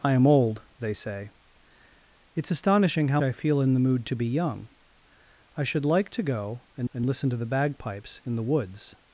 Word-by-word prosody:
I 140 -1 +4
am 130 0 +6
old, 120 -7 +5 0.2
they 110 -3 -4
say; 100 -1 -7 1.0
it's 160 - -4
astonishing 180 -4 +3
how 145 +2 +3
I 135 -2 +2
feel 145 +2 +1
in 130 -1 +4
the - - +3
mood 130 -2 +2
to 130 - -2
be 120 0 -2
young. 145 -3 -2 0.9
I 145 - -1
should 145 +2 -1
like 180 +7 +3
to 235 - -3
go 120 - -4
and 125 -1 -3
and 120 -1 -3
listen 135 0 0
to 120 - -2
the 120 0 -5
bagpipes 135 -6 -3
in 120 - -3
the 115 - -3
woods. 110 -7 -3
130 Hz, 195 wpm, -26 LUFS, 115-145 Hz, 1.0 s, am